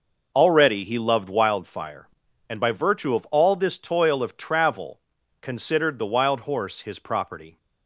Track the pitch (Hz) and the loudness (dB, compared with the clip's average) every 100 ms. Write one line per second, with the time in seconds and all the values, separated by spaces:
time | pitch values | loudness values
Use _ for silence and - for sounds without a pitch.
0 | _ _ _ 131 175 156 143 101 95 117 | _ _ _ 4 6 6 6 4 -4 -4
1 | 113 113 95 101 110 101 85 - 78 73 | 0 0 0 0 2 0 -6 -10 -10 -14
2 | - _ _ _ _ 110 117 110 175 202 | -20 _ _ _ _ -4 -2 0 -2 -2
3 | 147 117 - 147 175 190 185 - - 170 | -2 -2 0 2 4 2 -2 -6 -4 0
4 | 165 139 117 - - 160 160 101 76 - | 2 0 -4 -8 -4 0 0 0 -14 -16
5 | _ _ _ _ - 120 - 156 160 127 | _ _ _ _ -12 -10 -2 0 -2 -4
6 | 107 117 139 131 127 135 95 - - 95 | -2 0 0 -2 -4 -6 -6 -10 -12 -14
7 | - 110 92 80 80 82 _ _ | -6 -4 -4 -12 -18 _ _ _